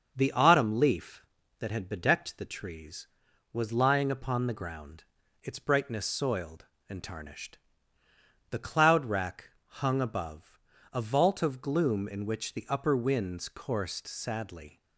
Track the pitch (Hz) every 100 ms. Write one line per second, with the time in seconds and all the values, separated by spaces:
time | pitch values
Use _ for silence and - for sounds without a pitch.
0 | _ 131 135 123 147 170 113 110 143 87
1 | - - _ _ _ _ 110 110 92 98
2 | 123 170 - - 185 - 92 80 78 -
3 | - _ _ _ _ 117 110 117 131 139
4 | 139 131 131 123 123 110 87 80 73 80
5 | _ _ _ _ - - - 143 - 110
6 | - - 139 101 80 80 - _ _ 95
7 | - 82 76 - - - _ _ _ _
8 | _ _ _ _ _ 123 - 160 156 165
9 | 127 101 90 - - _ _ - 135 135
10 | 123 107 82 76 - _ _ _ - 127
11 | 107 135 175 190 160 127 139 151 151 104
12 | 101 101 104 110 - - - 131 151 135
13 | 120 135 92 87 - - - 110 90 -
14 | - - - 110 104 85 76 _ _